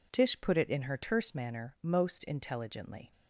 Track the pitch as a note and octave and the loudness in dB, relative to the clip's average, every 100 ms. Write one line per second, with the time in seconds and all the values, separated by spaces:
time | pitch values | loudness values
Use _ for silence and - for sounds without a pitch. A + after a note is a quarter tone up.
0 | _ - B3+ - - E3 D3 C#3+ C3 C3+ | _ 4 4 4 2 2 4 0 -2 -6
1 | - A3+ - C#3+ A#2+ A#2 A#2+ _ E3 F3 | 0 0 0 -6 -6 -6 -10 _ 0 2
2 | F3+ - - D3 - A#2+ A2+ A2 - G2+ | 2 0 -4 -4 -2 -4 -4 -8 -10 -14
3 | - _ | -16 _